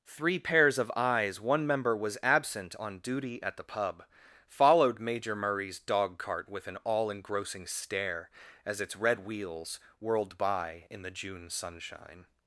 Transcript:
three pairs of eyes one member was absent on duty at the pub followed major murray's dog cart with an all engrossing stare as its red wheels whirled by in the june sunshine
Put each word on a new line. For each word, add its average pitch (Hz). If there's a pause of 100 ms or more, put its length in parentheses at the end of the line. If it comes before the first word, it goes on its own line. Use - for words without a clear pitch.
three 170
pairs 151
of 117
eyes 113
one 143
member 131
was 104
absent 123
on 101
duty 127
at 98
the -
pub 90 (420)
followed 139
major 113
murray's 101
dog 101
cart 87
with 98
an 95
all 110
engrossing 101
stare 95 (360)
as 104
its 98
red 110
wheels 95 (200)
whirled 107
by 87
in 104
the 92
june 92
sunshine 85 (180)